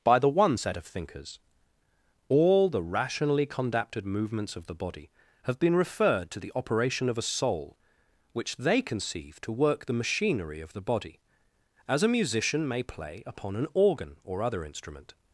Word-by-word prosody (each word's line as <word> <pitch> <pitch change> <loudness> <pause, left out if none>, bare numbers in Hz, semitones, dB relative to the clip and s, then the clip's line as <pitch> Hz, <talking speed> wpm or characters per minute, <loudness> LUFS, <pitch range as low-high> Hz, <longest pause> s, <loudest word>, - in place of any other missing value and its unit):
By 120 +1 +8
the 140 +2 +5
one 190 - +5
set - - -3
of - - -12
thinkers - - -11 0.9
all 185 +7 +7
the 90 - -2
rationally 145 - 0
condapted 115 -4 -3
movements 105 +1 -4
of 85 - -13
the 90 - -9
body 80 -4 -9 0.3
have 125 0 -2
been 170 +2 +4
referred 180 - +2
to 105 - -9
the 100 +1 -11
operation 125 0 0
of 120 - -3
a 115 - -2
soul, - - -1 0.6
which - - -4
they 215 - +3
conceive 85 - -6
to 115 - -7
work 150 +5 +1
the 120 -3 -2
machinery 95 - 0
of 80 - -15
the 105 - -9
body - - -3 0.7
as 135 - +2
a 230 +2 +5
musician 150 - +1
may 125 0 -2
play 75 -9 -12
upon 100 0 -9
an 145 +7 -2
organ 190 - +3
or 95 +3 -5
other 100 -9 -2
instrument. 75 -1 -13
120 Hz, 170 wpm, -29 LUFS, 95-150 Hz, 0.9 s, By